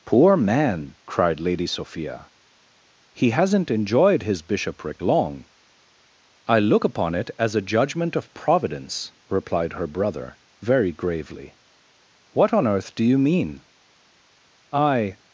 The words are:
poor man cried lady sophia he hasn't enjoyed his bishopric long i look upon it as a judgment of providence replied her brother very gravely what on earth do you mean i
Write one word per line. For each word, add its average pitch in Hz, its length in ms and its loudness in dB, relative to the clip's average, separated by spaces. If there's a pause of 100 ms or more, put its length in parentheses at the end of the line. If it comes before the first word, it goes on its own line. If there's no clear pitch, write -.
poor 170 300 6
man 104 600 0 (100)
cried 85 340 0
lady 87 280 -2
sophia 78 600 -10 (840)
he 127 180 2
hasn't 185 400 2
enjoyed 117 520 2
his 95 180 -2
bishopric - 640 -6
long 85 440 0 (1000)
i 117 120 4
look 120 260 2
upon 85 320 -2
it - 240 -4
as 113 160 0
a 107 60 2
judgment 143 540 -2
of - 180 -6
providence 78 800 -2 (160)
replied 85 440 -2
her 87 140 -6
brother 76 500 -6 (240)
very 110 300 2
gravely 78 640 -8 (760)
what 190 200 2
on 190 140 2
earth 98 280 0
do 117 100 0
you 127 140 4
mean 135 440 0 (1080)
i 135 440 0 (160)